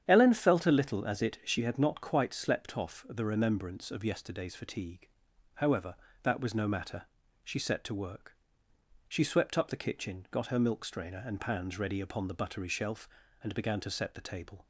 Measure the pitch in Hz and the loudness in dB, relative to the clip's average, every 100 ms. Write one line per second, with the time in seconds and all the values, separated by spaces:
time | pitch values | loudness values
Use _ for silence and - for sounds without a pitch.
0 | - 202 254 220 190 170 170 139 139 101 | 8 10 10 8 6 6 6 6 4 -2
1 | 107 101 113 - - - 117 127 151 - | -2 0 -2 -2 -4 -2 0 2 2 2
2 | - 151 127 - - 123 - 117 92 - | 0 2 2 -2 0 0 -2 -4 -4 -6
3 | - 107 107 107 113 104 92 92 - 110 | -10 -4 0 2 2 2 -2 -10 -10 -4
4 | 107 95 - 98 90 - - - 85 90 | -4 -4 -8 -8 -8 -10 -10 -8 -8 -12
5 | _ _ _ _ _ - 147 117 90 - | _ _ _ _ _ 0 2 2 -2 -14
6 | - _ 131 - 123 107 104 98 - 98 | -20 _ -2 0 -2 0 0 -2 -4 -12
7 | - _ _ _ - 101 - - - 104 | -14 _ _ _ -8 -6 -2 -4 -4 -6
8 | 92 98 - _ _ _ _ _ _ - | -6 -10 -18 _ _ _ _ _ _ -20
9 | _ - 147 175 - - - - - - | _ 0 2 2 2 0 -2 -4 -4 -6
10 | 107 92 95 120 117 123 120 110 - - | -8 -10 -4 -4 0 2 2 0 -6 -8
11 | 85 92 120 98 - 98 92 90 98 98 | -8 -10 -8 -6 -2 -2 -4 -4 -2 -2
12 | 95 110 95 87 92 - 90 - 104 110 | -4 -4 -6 -4 -6 -6 -6 -4 -4 -6
13 | - - _ _ 110 98 110 104 101 - | -12 -20 _ _ -6 -4 -2 -2 -4 -6
14 | 98 - - 92 82 92 | -6 -8 -10 -10 -10 -16